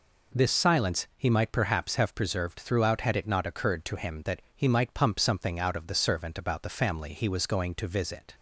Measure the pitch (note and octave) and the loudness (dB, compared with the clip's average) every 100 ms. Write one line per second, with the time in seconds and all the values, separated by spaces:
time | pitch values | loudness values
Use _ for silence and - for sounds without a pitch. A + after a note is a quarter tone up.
0 | _ _ _ B2 B2 - F3 D#3+ F#2+ F2+ | _ _ _ 0 2 4 4 4 2 -2
1 | - _ B2+ A2+ A2+ - G2+ A2+ - - | -6 _ 4 4 4 0 2 0 0 0
2 | A2 - G2 F#2+ F2 - - A#2+ A2 A2+ | 0 0 -2 -2 -4 -6 0 2 4 2
3 | A#2+ G#2 G#2 F#2+ F2 - A2 E2+ - G2 | 0 0 0 0 0 -2 -2 -2 -4 -6
4 | F2+ D#2 D#2 F2+ - _ C#3 A#2 B2+ - | -6 -6 -4 -6 -8 _ 2 2 0 2
5 | C3 G2 - G2 F#2+ E2+ F2+ E2+ E2+ F#2 | 0 2 0 0 -2 -2 -2 -2 -4 -2
6 | - E2 E2 D#2+ F2 - - - A2+ D#2+ | 0 0 -4 -6 -4 -4 -8 -2 -2 -2
7 | D#2 - A2 F#2 - G2 F2+ F2 F#2 G2 | -6 -4 -2 -2 0 -2 -2 -4 -4 -4
8 | F2+ - - - | -4 -8 -16 -20